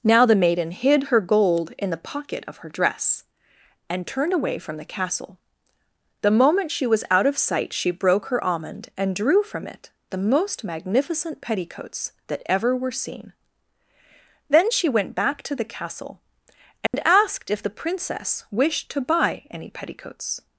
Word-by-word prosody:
Now 230 +2 +8
the 225 -2 +6
maiden 170 -3 +2
hid 270 +8 +3
her 240 -5 +4
gold 180 -4 +2
in 200 -3 -3
the 165 - -2
pocket 290 - -8
of - - -11
her - - -13
dress, - - +1 0.6
and 180 0 -4
turned 280 +7 -1
away 330 -7 0
from 155 -1 -9
the 155 - -11
castle. 185 -1 -4 0.9
The 205 - +5
moment 300 - +4
she 285 -6 -1
was 220 -2 +2
out 185 +6 +6
of 280 0 0
sight - - 0
she 180 - 0
broke 185 +2 +2
her 245 -2 -1
almond, 170 -3 -4
and 190 -1 -1
drew 290 - +4
from 430 - -8
it - - -15 0.2
the 190 - -6
most 260 - 0
magnificent 265 - -2
petticoats 190 -7 -5 0.2
that - - -5
ever 230 +7 +2
were 255 0 -3
seen. 265 +1 -7 1.2
Then 325 +9 +6
she 465 -9 +2
went 225 -7 0
back 275 +10 -1
to 285 - -5
the 230 - -2
castle, 230 - -10 0.6
and - - -2
asked 400 - +4
if 210 0 -1
the 205 - -2
princess 340 - -4
wished 265 +9 0
to 280 - -2
buy 325 +6 +1
any - - -11
petticoats. - - -8
230 Hz, 170 wpm, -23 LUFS, 190-290 Hz, 1.2 s, Now